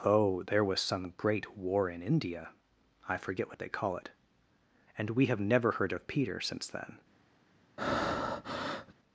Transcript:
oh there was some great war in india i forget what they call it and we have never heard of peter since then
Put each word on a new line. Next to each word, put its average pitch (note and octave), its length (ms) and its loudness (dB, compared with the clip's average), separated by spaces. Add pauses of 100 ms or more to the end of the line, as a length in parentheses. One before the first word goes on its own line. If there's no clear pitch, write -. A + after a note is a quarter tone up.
oh G2+ 380 4
there G#2 240 2
was F#2+ 160 0
some F#2 340 -2
great G#2+ 400 0
war F#2+ 320 2
in E2+ 140 -8
india F2 520 -2 (540)
i F#2 100 0
forget G2 320 -4
what - 100 -16
they F#2+ 100 -8
call F#2 300 -2
it - 160 -12 (840)
and A2 140 -2
we A#2+ 160 6
have A2 140 2
never A2+ 320 4
heard F#2 200 0
of F2+ 140 -6
peter A#2 340 -2
since - 280 -6
then - 320 -10 (2250)